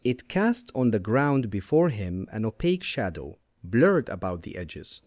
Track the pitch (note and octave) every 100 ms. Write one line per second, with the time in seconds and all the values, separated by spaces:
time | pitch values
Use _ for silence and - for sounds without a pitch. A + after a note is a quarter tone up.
0 | B2+ A#2+ - F#3 A3 A#3+ - C3 B2+ G#2+
1 | F#2 B2+ D3 C3+ A#2 G2 - D3+ F3 G#2+
2 | F2+ F#2 - A2 A2+ - F3 F3+ - -
3 | G2 D#2 C#2+ - _ _ F2+ A2+ F3+ F3+
4 | - F2+ F#2 F2+ - - D#2+ - - -